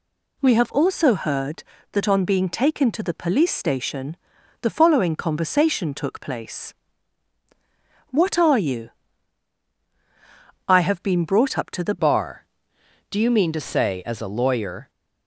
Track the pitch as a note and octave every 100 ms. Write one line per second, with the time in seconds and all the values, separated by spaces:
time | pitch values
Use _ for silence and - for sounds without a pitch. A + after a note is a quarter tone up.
0 | _ _ _ _ C4 A3+ A#3+ - F4 -
1 | C4+ G3 - C#3 C3+ D#3+ - - _ G#3
2 | G#3 G3 F#3 F#3+ F#3 - C#4+ - B3+ -
3 | F3 E3+ E3+ G#3+ F4 - - C3+ - C#3
4 | C3+ E3+ _ _ _ _ A3 - E4 D4
5 | F3+ D#3 E3+ D3+ E3 - D#4+ - D#3+ C#3+
6 | - - - B2 A2+ - - _ _ _
7 | _ _ _ _ _ _ _ _ _ _
8 | _ C4 F#4+ - E4 B3+ D#3 A#2+ A2+ _
9 | _ _ _ _ _ _ _ _ _ _
10 | _ _ - - - _ - F#3 E3+ G3
11 | G3+ F3+ E3 G3 C4+ - - - E3+ F3+
12 | D#3 A#2+ D#2 - _ _ _ _ _ _
13 | _ G3+ A3+ A#3 E3+ D#3 - D3 A2 F#2
14 | G2 A#2 G2+ G#2+ B2+ B2+ G2 F#2 C3+ _
15 | _ _